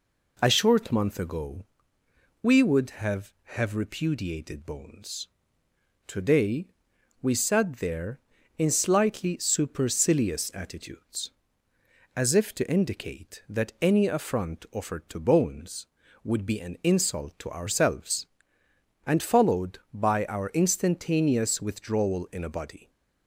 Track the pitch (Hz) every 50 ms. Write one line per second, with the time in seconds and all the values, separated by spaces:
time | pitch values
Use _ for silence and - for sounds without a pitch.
0 | _ _ _ _ _ _ _ _ - 123 - - - 214 240 220 226 - 117 107
1 | 104 101 - - 92 85 82 80 76 71 69 92 95 _ _ _ _ _ _ _
2 | _ _ _ _ _ _ _ _ - 226 262 262 262 190 139 135 131 - - -
3 | 104 107 101 98 101 - _ _ _ - - - 117 107 104 107 104 - - -
4 | 160 160 156 117 101 85 82 78 - - 78 73 76 - 78 69 69 - - 101
5 | 101 - - - - _ _ _ _ _ _ _ _ _ _ _ _ _ _ _
6 | _ - - 101 92 113 151 151 107 101 113 147 190 _ _ _ _ _ _ _
7 | _ _ _ _ - 131 123 - - - 208 220 220 180 131 - - 87 82 80
8 | 85 101 131 - _ _ _ _ _ _ _ - 160 156 - - - - 185 196
9 | 214 214 - - - 175 175 - - - - - 151 139 - - 135 120 - -
10 | - - 165 143 117 95 78 76 - - - 98 85 - - 85 - - - -
11 | _ _ - - - - _ _ _ _ _ _ _ _ _ _ _ _ _ _
12 | _ _ _ 127 127 120 147 208 214 - - - - - 165 190 190 - 98 -
13 | - - 67 - 90 _ - - _ - 107 113 110 - _ _ 165 180 202 208
14 | 202 185 123 156 - - - 117 92 82 82 - - - - 107 - - 85 82
15 | _ _ - 87 80 117 147 170 123 80 - 71 80 - - - - _ _ _
16 | _ _ - _ _ 101 117 113 98 98 110 104 87 90 87 - - 170 185 185
17 | 180 - - 85 73 - _ _ - - - 87 87 104 - - 160 117 71 73
18 | _ - - - - _ _ _ _ _ _ _ _ _ _ _ _ _ _ _
19 | _ - 151 160 - - - 240 240 170 98 90 92 92 - - _ _ - 104
20 | 107 107 107 107 104 - 104 101 98 98 - 160 185 185 - - - 185 175 -
21 | - - 165 156 160 151 127 117 113 110 127 - 101 104 - - - - 110 107
22 | 104 98 95 90 87 - - 92 85 80 78 85 78 - - - - _ _ _
23 | _ _ _ _ _